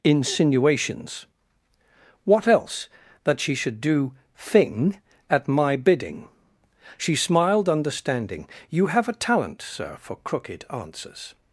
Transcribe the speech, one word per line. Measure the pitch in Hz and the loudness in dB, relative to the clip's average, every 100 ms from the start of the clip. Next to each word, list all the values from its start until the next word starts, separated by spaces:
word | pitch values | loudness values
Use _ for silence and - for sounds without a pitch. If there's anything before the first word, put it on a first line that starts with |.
"Insinuations?" | 156 147 127 - 156 131 143 147 - - - - - _ _ _ _ _ _ _ _ _ | 6 4 2 2 4 4 4 2 -2 -8 -12 -16 -18 _ _ _ _ _ _ _ _ _
"What | - 214 226 | 2 2 4
else? | 202 - - - - - _ | 2 2 -14 -14 -20 -20 _
That | - 135 | -2 0
she | - | -2
should | 131 135 110 | -2 -4 -4
do | 147 151 135 - _ _ | 0 0 0 -6 _ _
thing | - 214 156 107 165 - _ _ _ | 2 4 4 0 0 -2 _ _ _
at | 143 139 | 0 2
my | 139 143 139 | 0 2 2
bidding!" | 131 160 85 76 - _ _ _ _ _ - - | 2 2 -2 -12 -18 _ _ _ _ _ -20 -8
She | - | -2
smiled | 147 - 170 175 214 180 | -2 2 2 2 0 0
understanding. | 156 147 - - 123 104 80 73 - - | 0 -2 -6 -4 -4 -4 -10 -14 -20 -6
"You | 156 190 | -2 0
have | 208 226 | 0 -4
a | |
talent, | - - 233 95 - | -6 -2 -2 -2 -10
sir, | - - 71 73 | -14 -12 -12 -12
for | - 92 | -14 -12
crooked | - - - 87 - | -8 -8 -8 -16 -12
answers." | 127 80 - - - - _ _ | -12 -12 -16 -18 -18 -20 _ _